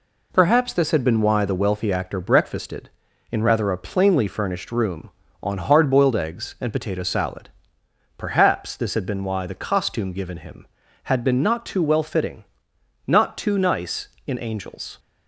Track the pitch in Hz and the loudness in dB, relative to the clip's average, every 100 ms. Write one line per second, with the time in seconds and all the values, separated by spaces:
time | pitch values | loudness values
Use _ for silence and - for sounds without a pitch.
0 | _ _ _ - 175 240 247 - 160 151 | _ _ _ 2 4 4 2 -2 2 2
1 | 123 113 107 107 98 92 101 104 107 92 | 4 4 4 2 2 2 0 0 0 -2
2 | 92 95 90 135 - 95 - 76 - _ | -2 -6 2 2 2 -8 -8 -12 -14 _
3 | _ _ _ 113 113 113 104 92 - 180 | _ _ _ 0 2 2 2 -2 -2 2
4 | 202 165 104 - 98 90 - 120 107 82 | 4 4 0 -2 -4 -4 -4 -2 -2 -4
5 | - _ _ _ - 98 87 151 147 135 | -12 _ _ _ -6 -6 4 4 6 4
6 | 139 110 80 92 - - 123 - 110 90 | 4 2 -4 -8 -16 -8 -6 -4 -6 -6
7 | 90 104 78 50 - _ _ _ _ _ | -4 -2 -4 -6 -18 _ _ _ _ _
8 | _ - - 151 190 - - - 110 110 | _ -10 -4 2 2 2 -8 -6 -2 -2
9 | 95 98 98 95 92 95 - 202 - - | -2 -4 -2 -4 -4 -8 -2 -2 -2 -4
10 | 95 90 90 87 - - - _ _ _ | -4 -4 -6 -8 -12 -16 -20 _ _ _
11 | - 127 123 123 185 233 - 190 151 156 | -2 0 2 2 2 -2 -2 -2 2 2
12 | 151 165 92 73 - _ _ _ _ _ | 2 -2 -2 -8 -20 _ _ _ _ _
13 | - 175 226 - - 202 185 104 90 - | 2 2 2 -2 -2 0 0 0 -4 -10
14 | - _ - 123 117 110 - - - - | -12 _ -8 -6 -4 -6 -8 -12 -16 -16
15 | _ _ | _ _